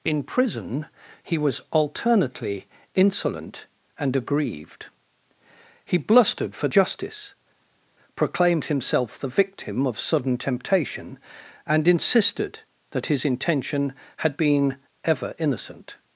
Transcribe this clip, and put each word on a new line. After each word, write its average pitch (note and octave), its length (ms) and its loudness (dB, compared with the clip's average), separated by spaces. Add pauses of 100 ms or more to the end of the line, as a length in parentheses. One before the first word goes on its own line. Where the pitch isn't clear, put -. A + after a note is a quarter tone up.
In D3+ 200 0
prison C#3 640 -2 (360)
he E3+ 140 -2
was D3 240 0 (100)
alternately D3 960 0 (260)
insolent G#2+ 720 0 (320)
and C#3 180 -2
aggrieved. A#2+ 720 -4 (960)
He F3 140 -2
blustered E3+ 580 2
for D3 120 -2
justice, - 680 -2 (840)
proclaimed E3+ 500 2
himself C3+ 520 -2
the C#3 100 -6
victim B2+ 580 0
of A#2 140 -2
sudden C3 380 0
temptation, C3 800 -2 (480)
and D#3 200 2
insisted - 760 2 (300)
that - 160 -4
his C#3 180 0
intention C#3 680 -2 (240)
had D3 180 -2
been C#3+ 420 2 (260)
ever A2+ 340 -2
innocent. - 580 -4 (200)